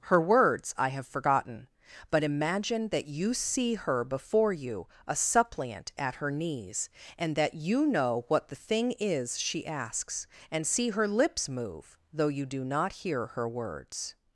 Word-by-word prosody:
Her 180 - +7
words 220 +10 +5
I 130 - +3
have 135 -1 -7
forgotten, 130 -3 +1 0.4
but 160 -1 +4
imagine 195 +10 0
that 170 - -1
you 175 +11 -1
see 240 -1 +1
her 130 - 0
before 200 - +2
you 130 -9 -7 0.2
a - - -2
suppliant 230 - +2
at 125 - -2
her 145 +2 -3
knees, 145 - -3 0.3
and 160 -2 -2
that 155 -1 +2
you 205 - +1
know 120 - +2
what 155 +2 +2
the 140 - -11
thing 225 - 0
is 160 - -1
she - - -1
asks, - - -4 0.2
and 160 0 -2
see 240 +10 +3
her 220 -1 +2
lips 265 +11 +2
move, 125 -4 -8
though 155 -1 +1
you 140 -1 -3
do 135 0 -6
not 150 +8 0
hear 175 -5 -3
her 120 -2 -4
words." 115 -1 -7
155 Hz, 165 wpm, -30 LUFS, 130-210 Hz, 0.4 s, Her